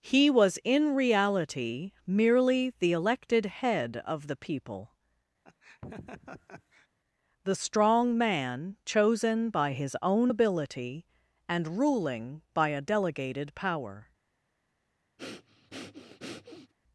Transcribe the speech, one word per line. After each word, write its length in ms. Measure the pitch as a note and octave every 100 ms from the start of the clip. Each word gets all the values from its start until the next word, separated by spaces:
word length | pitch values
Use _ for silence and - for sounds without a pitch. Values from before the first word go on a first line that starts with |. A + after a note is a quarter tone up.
He 280 | - C4 C#4+
was 260 | B3+ G3 -
in 320 | G#3+ C#4 D4+
reality 960 | C4+ B3+ G#3 G3+ G3 D3+ C#3 A#2 A#2+ F#3+ _ -
merely 680 | G3 A3+ B3 B3+ B3+ B3+ -
the 120 | F3
elected 540 | E3+ F#3+ B3+ - A#3
head 560 | G#3+ - B3+ F#3+ A#2 A#2
of 240 | - D3+
the 100 | C#3+
people, 600 | C#3+ - C#3 - G2 G#2 _ _ _ _ _ - _ - - - G#3 - C4 - - - - _ _ _ _ _ _ _ _
the 140 | F#3+ F#3+
strong 600 | - A3 G#3+ A#3 A#3+ A#3
man 600 | A#3 E3+ B2+ B2 F3 G3
chosen 640 | - A3 G#3 A3+ A3+ A3+ A3+
by 240 | G3 C#3+
his 240 | C3 C#3 -
own 300 | F3+ G3+
ability 800 | B3 A3 A3+ F3 C#3+ - B2 D3 - _ _ _ -
and 300 | F3 D#3 F3+
ruling 640 | D4 C4 D#3 A#2 A#2 D3+ _
by 140 | - D#3
a 120 | C#3+
delegated 720 | C#3 G#3 F#3 C#3+ C3 C3 D3
power. 540 | - F#3+ E3 A2+ G2 - _ _ _ _ _ _ _ _ _ _ _ - - _ _ _ - - - - - - - - F#4 C4 _ _